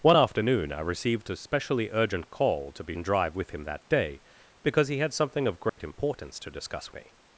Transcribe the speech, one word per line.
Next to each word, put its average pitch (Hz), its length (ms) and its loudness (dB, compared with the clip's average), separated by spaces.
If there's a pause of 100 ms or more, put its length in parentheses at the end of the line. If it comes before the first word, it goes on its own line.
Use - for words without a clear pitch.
One 165 160 8
afternoon 113 560 4
I 71 80 -6
received 98 500 -2
a 95 60 -4
specially 123 560 -2
urgent 107 400 0
call 76 400 0
to - 140 -14
be 82 100 -8
and 85 100 -6
drive 87 320 0
with 92 140 -4
him 76 140 -10
that 73 260 -10
day, 82 320 0 (400)
because 147 280 2
he 143 100 -2
had 147 160 -2
something 143 320 0
of 90 120 0
great - 240 -4
importance 78 580 -6
to - 100 -12
discuss - 420 -10
me. - 200 -18 (240)